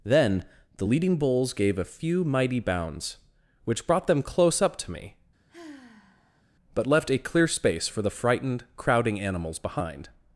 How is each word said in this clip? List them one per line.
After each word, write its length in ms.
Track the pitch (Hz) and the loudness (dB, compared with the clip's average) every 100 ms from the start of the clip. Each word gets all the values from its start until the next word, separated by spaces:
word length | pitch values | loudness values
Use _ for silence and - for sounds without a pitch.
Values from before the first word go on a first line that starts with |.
Then 400 | 101 143 120 95 - _ _ - | 4 4 4 0 -4 _ _ -4
the 80 | |
leading 340 | 101 139 185 170 | 0 2 2 2
bulls 360 | 139 127 131 | 2 2 0
gave 240 | - 101 95 | 0 0 2
a 80 | 87 | -6
few 380 | - 160 180 | -6 -2 -2
mighty 360 | 160 131 131 123 | 0 0 0 -2
bounds 600 | - 90 82 73 - - _ _ _ _ | -2 -2 -4 -8 -10 -12 _ _ _ _
which 220 | - 117 - | -4 -4 0
brought 200 | 175 - | 0 2
them 160 | 151 | 0
close 400 | - - 175 - | 0 2 2 4
up 160 | 196 - | -2 -2
to 120 | - | -12
me, 280 | 87 - _ _ _ _ 349 320 277 247 214 _ _ _ _ _ _ _ | -12 -14 _ _ _ _ -20 -18 -18 -20 -20 _ _ _ _ _ _ _
but 120 | - 131 | -4 2
left 240 | 151 - | 2 2
a 80 | 131 | -2
clear 300 | - 170 165 | 0 2 2
space 400 | - 110 82 - | 2 0 0 -4
for 140 | - | -2
the 80 | 101 | -4
frightened, 560 | - 120 123 135 123 - - | -2 0 0 -2 -6 -8 -6
crowding 460 | - 120 117 104 | 2 2 2 -2
animals 360 | 98 90 82 80 | -4 -4 -4 -6
behind. 520 | - - 82 71 - _ _ | -6 -6 -6 -10 -18 _ _